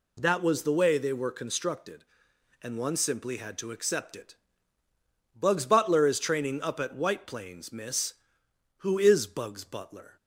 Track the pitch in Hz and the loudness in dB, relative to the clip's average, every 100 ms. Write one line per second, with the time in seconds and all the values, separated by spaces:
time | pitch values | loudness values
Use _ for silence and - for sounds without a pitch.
0 | _ - 160 180 170 147 151 151 180 147 | _ -2 0 2 2 2 0 4 4 4
1 | 135 131 127 - 120 - 180 151 - 78 | 0 -4 -4 -6 -8 -4 -4 -6 -12 -18
2 | _ _ _ _ _ _ 123 117 131 160 | _ _ _ _ _ _ -10 -4 -4 -2
3 | - 120 123 123 107 98 117 113 - 160 | -2 -2 -6 -8 -10 -10 -12 -8 -4 -4
4 | - - - - _ _ _ _ _ _ | -6 -18 -20 -20 _ _ _ _ _ _
5 | _ _ _ 113 180 190 131 220 214 160 | _ _ _ _ 2 2 4 4 6 4
6 | 147 131 - 156 139 139 156 160 131 123 | 4 2 -2 -2 -2 -4 -6 -4 -8 -2
7 | 175 208 - 120 95 90 - 117 110 131 | -2 -2 -6 -12 -12 -14 -14 -12 -6 -4
8 | - - _ _ _ _ _ _ 196 190 | -4 -10 _ _ _ _ _ _ -2 6
9 | 202 190 101 - 113 101 - 110 95 98 | 8 8 2 -6 -6 -10 -12 -12 -12 -16
10 | - _ | -20 _